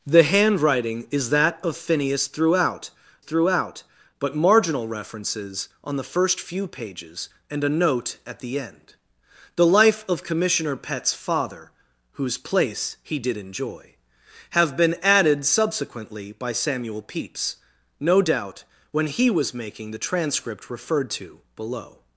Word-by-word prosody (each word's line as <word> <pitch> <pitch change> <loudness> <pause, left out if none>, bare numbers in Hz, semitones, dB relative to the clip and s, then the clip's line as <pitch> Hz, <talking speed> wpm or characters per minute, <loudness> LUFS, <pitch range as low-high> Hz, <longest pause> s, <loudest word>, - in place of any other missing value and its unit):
The 165 +3 +8
handwriting 150 - +3
is 140 -5 0
that 150 +4 +3
of 170 -3 -3
Phineas 145 -5 0
throughout 160 +5 +1 0.3
throughout, 170 +3 0 0.4
but 140 +1 -3
marginal 165 - +4
references 105 -2 -6
on 145 -1 -5
the 135 - -3
first 180 +8 +1
few 190 +3 -5
pages 90 - -9 0.2
and 145 0 -4
a 145 - +2
note 145 -5 +1
at 125 - -11
the 125 +3 -4
end 130 - -13 0.6
'The 175 - +5
life 215 +4 +6
of 180 -6 -1
Commissioner 165 -4 +1
Pett's - - -1
father - - -4 0.5
whose 130 -3 -2
place - - -1
he 155 - -4
did 125 -4 -3
enjoy' 95 -1 -9 0.6
have 170 -5 +3
been 170 -1 +4
added 165 -8 +5
subsequently 120 - -1
by 125 +1 -5
Samuel 120 -5 -2
Pepys, 105 - -5 0.4
no 175 +6 +5
doubt 105 - -2 0.3
when 155 0 0
he 245 - +2
was 150 - 0
making 110 -2 -9
the 110 - -5
transcript 145 - -2
referred 125 +3 -2
to - - -7
below. 115 - -9
145 Hz, 140 wpm, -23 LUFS, 120-170 Hz, 0.6 s, The